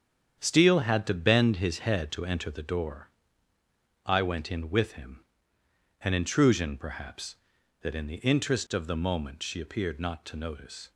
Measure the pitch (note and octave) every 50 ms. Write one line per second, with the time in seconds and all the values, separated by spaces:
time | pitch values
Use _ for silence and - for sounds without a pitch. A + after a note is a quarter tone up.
0 | _ _ _ _ _ _ _ _ - - - D#3+ E3+ F3+ F3+ E3 A#2+ A2 A2+ G#2+
1 | G#2 - G2 F2 E2 G#2+ A2+ A#2+ A#2+ A#2 G#2+ F2 G2 F2+ E2 - - A#2 G#2+ F2+
2 | D#2 D2+ - - F2 F2+ F2+ E2+ - E2+ D2+ - D2+ D#2 F2 F2 E2 D#2 D2 -
3 | - _ _ _ _ _ _ _ _ _ _ _ _ _ _ _ _ _ _ _
4 | _ - F#2+ F#2+ F#2+ F2+ E2+ E2 D#2+ - F2+ E2 E2 D#2+ E2+ A2 G#2+ - - -
5 | C2 C2 C#2 - _ _ _ _ _ _ _ _ _ _ _ _ _ _ _ _
6 | - G2 F#2 F2+ E2+ - - D3 D3 C3 G#2+ F2 E2+ D2+ C#2+ - - D2+ - -
7 | D2 - - - - - - _ _ _ _ _ _ _ _ _ _ E2 D2 D#2
8 | D2+ D2 D#2 D2+ - B2+ C#3+ C#3+ - - C3+ A2+ - - - F#2 D#2+ D#2+ F2 D#2+
9 | E2+ F#2 F2+ E2 D2 C#2 C#2 D2 - - - F2 D#2 - - A2+ G2 E2+ D2+ D2+
10 | F2 F2 E2+ - _ - - D#2+ D#2+ E2 D#2 D2+ C#2 - - - - - _